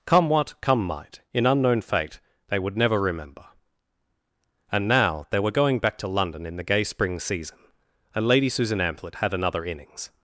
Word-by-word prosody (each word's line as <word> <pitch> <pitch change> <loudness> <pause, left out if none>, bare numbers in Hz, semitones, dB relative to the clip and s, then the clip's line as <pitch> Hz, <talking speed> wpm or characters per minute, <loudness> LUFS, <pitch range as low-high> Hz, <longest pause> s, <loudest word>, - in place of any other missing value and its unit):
Come 175 -2 +6
what, 155 -1 +1
come 130 -5 +3
might, 80 -5 -8
in 120 -1 +1
unknown 125 -3 +4
Fate, 85 -6 -3 0.3
they 100 - 0
would 100 +1 -4
never 115 -2 +3
remember. 80 -8 -4 1.3
And 100 0 0
now 90 - +3
they - - +2
were 105 +2 0
going 140 -2 +3
back 110 -1 0
to 105 - -5
London 90 -4 -2
in 85 +1 -9
the 90 - -7
gay 100 +4 +2
spring 90 -3 -2
season, 85 -3 -5 0.6
and 110 +1 0
Lady 130 +2 +5
Susan 110 -4 -1
Amphlett 85 -3 -3
had - - -1
another 90 -3 -1
innings. 85 -4 -9
100 Hz, 180 wpm, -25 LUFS, 85-120 Hz, 1.3 s, Come